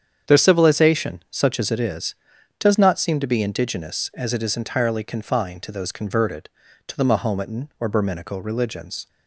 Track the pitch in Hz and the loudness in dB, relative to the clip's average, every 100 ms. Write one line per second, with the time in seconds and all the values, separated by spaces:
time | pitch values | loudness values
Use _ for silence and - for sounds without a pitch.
0 | _ _ - 147 - 170 165 147 160 156 | _ _ 4 6 6 6 6 6 4 4
1 | - 90 _ - 135 - 104 113 113 82 | -4 -10 _ -2 0 0 -2 -2 -2 -4
2 | - - _ _ _ _ 208 202 196 170 | -10 -12 _ _ _ _ 2 6 4 4
3 | - 151 135 120 101 101 123 95 80 - | -2 -2 0 0 0 -2 -2 -4 -8 -8
4 | - - 120 117 110 120 113 131 120 110 | -10 -6 -4 -4 -4 -4 -4 -2 0 -2
5 | 104 113 - 123 92 90 - 101 92 - | -6 -8 -2 -2 -2 -10 -12 -8 -8 -6
6 | 104 113 107 76 - _ _ _ - - | -2 0 0 -4 -14 _ _ _ -16 -2
7 | 131 107 117 95 104 110 143 _ 113 107 | 0 2 0 -2 -4 -6 -10 _ -2 0
8 | 101 85 - 98 104 113 120 87 87 - | 0 -4 -8 -8 -6 -4 -4 -6 -12 -14
9 | - _ | -14 _